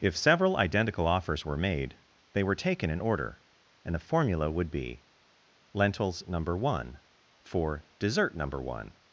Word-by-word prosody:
If - - +2
several 190 +5 +6
identical 105 -5 +3
offers 85 -3 +1
were 75 -1 -3
made, 75 -6 -1 0.4
they 100 - +2
were 100 +1 +2
taken 180 - 0
in 80 +2 -2
order, 110 +2 -1 0.5
and 85 - -2
the 80 - -1
formula 90 - +1
would 85 0 -2
be, 60 -4 -6 0.7
"Lentils 100 -3 +1
number 85 -1 -2
one 60 -7 -2 0.4
for 80 -4 -2 0.2
dessert 100 -2 +2
number 70 -4 -4
one." 65 -1 -8
85 Hz, 150 wpm, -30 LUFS, 75-100 Hz, 0.7 s, several